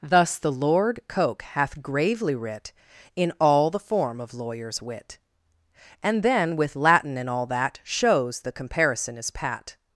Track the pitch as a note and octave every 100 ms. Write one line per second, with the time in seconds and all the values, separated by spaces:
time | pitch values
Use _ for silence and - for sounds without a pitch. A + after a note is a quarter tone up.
0 | D3+ F3+ F3 - D#3 C3 C#3+ E3+ A3 A#3
1 | - G3 D3+ G#2+ - D3 C#3+ D#3 C#3 C#3
2 | F3 A3+ F#3+ B2+ A2+ G#2+ - _ _ -
3 | - - E3+ - D#3 C#3+ D#3 G3+ - G#3+
4 | C3 A#2+ A#2 A#2+ A#2 A#2 A2+ A2 A2+ A2+
5 | - - _ _ _ _ _ _ - -
6 | G3 A3 A3 B3+ E3 D#3+ D3 C#3 D#3 F3
7 | D3 B2+ B2+ B2 B2 B2 C3 - - -
8 | A#3+ E3 B2 - B2+ - C3 - D#3 A#2
9 | - A#2 - - C#3 A#2 - - _